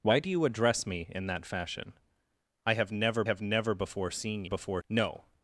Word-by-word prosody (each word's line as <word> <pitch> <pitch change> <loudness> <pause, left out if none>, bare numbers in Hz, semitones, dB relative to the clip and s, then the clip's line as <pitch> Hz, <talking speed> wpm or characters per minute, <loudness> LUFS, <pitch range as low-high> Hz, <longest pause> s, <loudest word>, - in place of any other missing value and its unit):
"Why 140 - +7
do 180 +6 -5
you 175 -4 +3
address 115 -3 +3
me 85 -3 -4
in 95 0 -5
that 90 -2 -3
fashion? 90 -4 -5 0.7
I 115 - +6
have 110 -3 +1
never 110 +1 +2
have - - 0
never 110 +1 +2
before 95 -2 -3
seen 105 +2 -3
before." 85 - -3
"No. - - +1
105 Hz, 190 wpm, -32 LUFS, 95-115 Hz, 0.7 s, Why